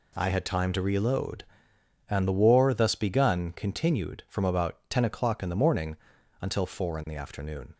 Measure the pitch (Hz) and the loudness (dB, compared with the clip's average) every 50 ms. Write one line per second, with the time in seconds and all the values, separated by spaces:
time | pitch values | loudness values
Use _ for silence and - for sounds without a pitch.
0 | _ _ _ - 92 95 95 95 - - 98 90 90 92 90 95 92 98 98 98 | _ _ _ -2 0 2 0 0 0 0 -2 0 0 0 0 0 0 0 0 2
1 | 104 120 135 - - - - - - - - _ _ _ _ _ _ _ _ _ | 2 2 0 0 -2 -4 -8 -12 -14 -20 -20 _ _ _ _ _ _ _ _ _
2 | _ - 104 98 95 95 95 95 104 113 120 127 131 135 127 107 113 107 - - | _ -2 0 0 2 2 2 6 6 6 8 6 6 2 2 2 0 0 0 -2
3 | 110 101 92 131 139 120 90 90 87 85 80 - - 101 95 - - 170 160 110 | -4 0 2 2 2 2 2 0 -2 -6 -6 -4 -6 -4 -4 0 0 0 0 0
4 | 82 - - - - _ - - 98 92 90 90 87 82 - _ _ _ - 131 | -2 -6 -8 -12 -16 _ -4 0 0 2 2 0 -2 -2 -4 _ _ _ 0 0
5 | 120 107 - - 123 120 107 - 98 90 87 98 127 165 143 92 80 80 78 _ | 0 0 0 -2 -2 -2 -2 -2 -4 -4 -2 2 2 2 2 0 -4 -6 -8 _
6 | _ - _ _ _ _ _ _ - 95 - 101 92 - - - 95 87 80 78 | _ -20 _ _ _ _ _ _ -6 -4 -2 -2 -2 -2 -2 -4 -4 -2 -2 -4
7 | 76 78 78 73 71 - - - 73 78 78 73 - - 78 | -6 -6 -8 -8 -8 -10 -10 -10 -8 -8 -8 -8 -10 -14 -16